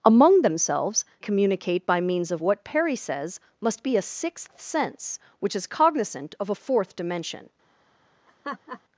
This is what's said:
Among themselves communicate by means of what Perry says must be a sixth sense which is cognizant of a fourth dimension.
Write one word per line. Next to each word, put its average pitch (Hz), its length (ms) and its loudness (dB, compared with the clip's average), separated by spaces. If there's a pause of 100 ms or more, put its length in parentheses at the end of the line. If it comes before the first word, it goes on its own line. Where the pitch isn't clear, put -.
Among 294 380 8
themselves 160 640 -2 (120)
communicate 196 680 0
by 180 140 2
means 180 320 -2
of 160 100 -4
what 190 240 0
Perry 302 320 -2
says 147 440 -8 (200)
must 220 220 -4
be 262 140 -2
a 190 60 2
sixth - 540 -10
sense - 600 -6 (220)
which - 160 -4
is 185 100 -6
cognizant 262 760 0
of 196 100 -4
a 208 40 -2
fourth 220 400 -2
dimension. 175 580 -8 (1500)